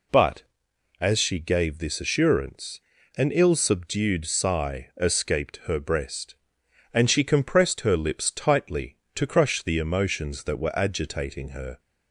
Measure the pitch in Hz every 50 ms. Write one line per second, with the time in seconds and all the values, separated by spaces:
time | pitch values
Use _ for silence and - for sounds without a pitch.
0 | _ _ - 131 101 71 - - _ _ _ _ _ _ _ _ _ _ _ _
1 | - 98 110 107 - - 98 85 78 - 90 87 85 80 76 78 85 76 - -
2 | - - - - 160 165 120 71 67 65 - - - - - - _ _ _ _
3 | _ _ _ - 135 147 - 165 180 180 170 147 - - 104 90 87 - - 104
4 | 104 107 95 82 78 - - - - 95 90 80 73 71 69 67 67 _ _ -
5 | 90 87 - - - - 85 73 71 - - - - - 85 76 73 - 82 78
6 | 67 - - - - - - _ _ _ _ _ _ _ _ _ _ _ - 117
7 | 120 123 - 151 143 - 156 143 135 - - 180 185 - - - - 110 92 82
8 | 78 78 - - - - _ - - 156 147 139 - - 87 73 64 64 _ _
9 | _ _ _ - 143 - - 175 151 127 - - - 90 82 78 78 80 87 95
10 | 101 92 - - 80 73 69 - - - 73 64 76 80 - - 98 101 92 -
11 | 80 - - 76 71 71 - 69 67 65 67 67 67 64 62 _ _ _ _ _
12 | _ _